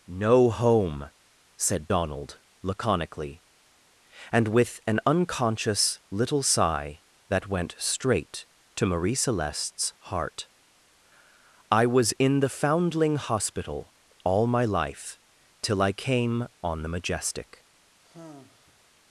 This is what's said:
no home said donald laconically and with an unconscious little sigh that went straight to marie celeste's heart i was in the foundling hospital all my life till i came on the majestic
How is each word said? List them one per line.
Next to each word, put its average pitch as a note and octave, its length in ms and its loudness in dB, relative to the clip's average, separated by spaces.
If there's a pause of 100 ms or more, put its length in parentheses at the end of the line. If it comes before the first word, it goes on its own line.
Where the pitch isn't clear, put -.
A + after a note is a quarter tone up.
no A2 420 4
home F#2+ 640 2 (460)
said D#2+ 320 -2
donald D2+ 540 -2 (220)
laconically E2+ 800 -4 (880)
and A2+ 180 2
with A#2 380 2
an A2 180 0
unconscious B2 960 0 (100)
little C3 320 -2
sigh D2+ 600 0 (260)
that G2 200 0
went F2 300 -2
straight - 680 -2 (300)
to A2+ 100 2
marie F2+ 300 0
celeste's - 840 -4
heart - 500 -8 (1200)
i A2 140 6
was A#2+ 280 4
in C3+ 280 2
the C3+ 80 2
foundling D#3+ 680 0
hospital F2+ 800 -4 (300)
all G2 220 4
my A#2+ 180 2
life E2 540 -4 (440)
till G2 200 0
i G2 100 2
came A#2+ 540 -2 (160)
on D#2+ 200 -4
the D#2+ 60 -6
majestic - 760 -6 (1500)